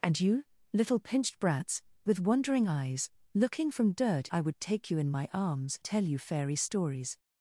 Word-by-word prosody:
And 160 -4 +3
you, 215 +10 +3 0.3
little 230 +3 +3
pinched 260 +2 0
brats, 170 -3 0 0.2
with 215 -2 +3
wondering 250 +4 +3
eyes, 135 -5 -1 0.3
looking 275 +8 +2
from 235 -7 +3
dirt 180 - 0
I 170 - +1
would 155 -1 -3
take 210 +2 -2
you 170 - +1
in 145 -2 +1
my 140 +1 -2
arms 150 -8 -2
tell 215 0 0
you 145 -6 -1
fairy 145 0 -2
stories. 140 - -1
185 Hz, 180 wpm, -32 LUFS, 145-220 Hz, 0.3 s, And